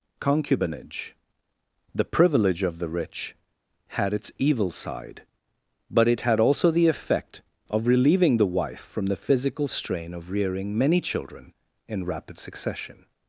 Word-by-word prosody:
Concubinage, 140 - -1 0.8
the - - +1
privilege 110 - +3
of 85 -3 -2
the 85 -2 -4
rich, 85 +1 -5 0.5
had 100 +1 -1
its 105 - -2
evil 125 - +1
side; - - -5 0.7
but 115 0 +4
it 120 -1 +2
had 115 -2 +2
also 145 +8 +5
the 170 0 +4
effect 160 - -2 0.3
of 110 +2 -1
relieving 135 +3 +5
the 105 -2 +4
wife 90 0 -3
from 95 - -5
the 100 -1 0
physical 140 - 0
strain 85 -9 -3
of 85 +1 -10
rearing 100 +1 -2
many 155 +9 +4
children - - -6 0.3
in 100 -5 -5
rapid 85 -4 -7
succession. - - -4
110 Hz, 140 wpm, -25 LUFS, 95-140 Hz, 0.8 s, also